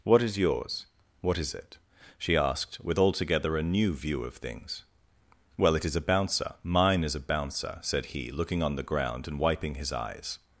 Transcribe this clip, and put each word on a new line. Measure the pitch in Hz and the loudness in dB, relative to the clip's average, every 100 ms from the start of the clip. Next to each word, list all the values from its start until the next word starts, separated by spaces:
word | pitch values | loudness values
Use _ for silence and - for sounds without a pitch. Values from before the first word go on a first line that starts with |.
'What | - 117 | 8 6
is | 117 98 | 6 2
yours | 87 64 - - - _ _ _ | 2 2 -4 -10 -14 _ _ _
what | 90 85 | -2 0
is | 76 | -2
it?' | - - - _ _ - _ | -6 -14 -20 _ _ -20 _
she | - | 2
asked, | 82 69 65 - - | 2 2 0 -6 -8
with | - 85 | -2 4
altogether | 95 85 82 80 80 | 4 4 0 0 2
a | 80 | 0
new | 82 95 107 | 0 2 2
view | 71 76 69 | 0 -4 -4
of | 60 - | -6 -8
things. | 62 57 - - _ _ _ _ _ _ _ | -12 -10 -12 -14 _ _ _ _ _ _ _
'Well | - 90 | 2 4
it | 80 | 4
is | 85 | 0
a | 80 | -2
bouncer; | - 95 98 - - - | 0 0 0 -2 -4 -8
mine | 85 90 95 92 | 0 4 4 4
is | 78 | 0
a | 73 | -4
bouncer!' | 69 76 71 - - - | -2 -2 -2 -6 -8 -8
said | - 71 - | -4 -4 -4
he, | 73 60 | -8 -6
looking | 69 85 87 | -4 -2 0
on | 76 69 | 0 -2
the | 65 | -2
ground | 76 64 60 69 | -2 -2 -4 -8
and | 71 | 0
wiping | 80 80 78 | 0 0 -4
his | 69 69 | -6 -6
eyes. | 65 55 - - - _ _ | -6 -6 -10 -12 -14 _ _